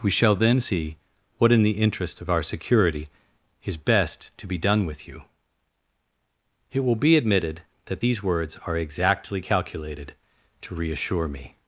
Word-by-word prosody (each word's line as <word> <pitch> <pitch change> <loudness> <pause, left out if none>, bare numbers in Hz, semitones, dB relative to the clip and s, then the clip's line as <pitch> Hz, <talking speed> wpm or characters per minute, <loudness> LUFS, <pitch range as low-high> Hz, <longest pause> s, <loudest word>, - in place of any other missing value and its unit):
We 100 - +1
shall 105 +1 +5
then 115 +5 +4
see 80 -10 -1 0.4
what 115 0 +5
in 115 -2 +6
the 105 0 +1
interest 95 -7 -1
of 90 - -12
our 85 -3 +2
security 80 -2 +1 0.5
is 95 -5 -5
best 75 - 0
to - - -12
be 90 -2 -4
done 100 +3 +2
with 75 -2 -9
you!" - - -15 1.5
It 135 - -1
will 125 -3 +2
be 155 +8 +5
admitted 90 - +1 0.2
that - - -7
these 120 -3 0
words 85 -5 -2
are 85 - -2
exactly 90 +5 -1
calculated 75 -4 -4 0.5
to - - -11
reassure 85 0 -3
me. 70 -3 -12
90 Hz, 160 wpm, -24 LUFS, 80-105 Hz, 1.5 s, in